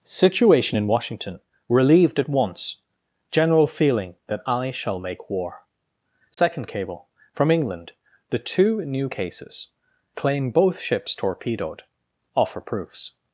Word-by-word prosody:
Situation 185 - +5
in 105 -1 0
Washington 115 +3 -2 0.3
relieved 145 +6 +6
at 140 - 0
once. 130 -10 -1 0.5
General 160 -1 +5
feeling 115 - 0
that 105 - -5
I 125 +2 -1
shall 100 -7 -4
make 90 -1 -9
war. 90 -3 -6 0.7
Second - - 0
Cable - - -8 0.3
from 145 +3 +2
England. 95 - -1 0.4
The - - -2
Two 205 +2 +2
New 135 -1 -3
Cases. 95 -9 -4 0.5
Claim 140 -2 -1
both 185 - +3
ships - - -2
torpedoed. - - -5 0.5
Offer - - +1
proofs. 65 0 -4
130 Hz, 120 wpm, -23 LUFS, 105-160 Hz, 0.7 s, relieved